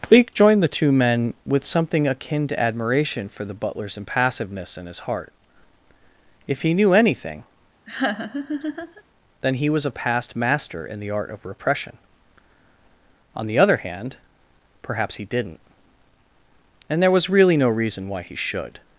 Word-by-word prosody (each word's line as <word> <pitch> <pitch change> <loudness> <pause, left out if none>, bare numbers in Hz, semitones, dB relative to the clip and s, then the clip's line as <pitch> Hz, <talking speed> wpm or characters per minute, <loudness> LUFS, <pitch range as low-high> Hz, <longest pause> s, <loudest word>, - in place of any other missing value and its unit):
Cleek 240 +2 +7
joined 210 0 +7
the 165 - +4
two 145 0 +1
men 120 -3 +3
with 140 0 +1
something 165 -3 +2
akin 145 +2 -2
to 145 - -4
admiration 115 0 -1
for 105 - -9
the 105 - -9
butler's 100 0 -7
impassiveness 105 -4 -2
in 90 - -12
his 85 0 -9
heart. - - -6 1.2
If 140 0 -4
he 160 0 +3
knew 195 +1 +5
anything, 220 +3 +3 2.0
then 130 0 0
he 150 +3 -1
was 155 -1 +1
a 145 - -1
past 120 +1 -3
master 120 - -1
in 105 - -11
the 105 0 -8
art 105 -1 -4
of - - -14
repression. - - -3 1.4
On 110 0 -6
the 110 - -3
other - - +7
hand - - -10 0.6
perhaps - - -3
he 105 - -8
didn't 105 -6 -5 1.3
and 160 +4 0
there 185 0 +6
was 185 -1 +3
really 190 -3 +7
no 135 -4 +4
reason 110 -4 -1
why 95 -2 -6
he 85 - -16
should. - - -5
125 Hz, 150 wpm, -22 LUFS, 105-155 Hz, 2.0 s, Cleek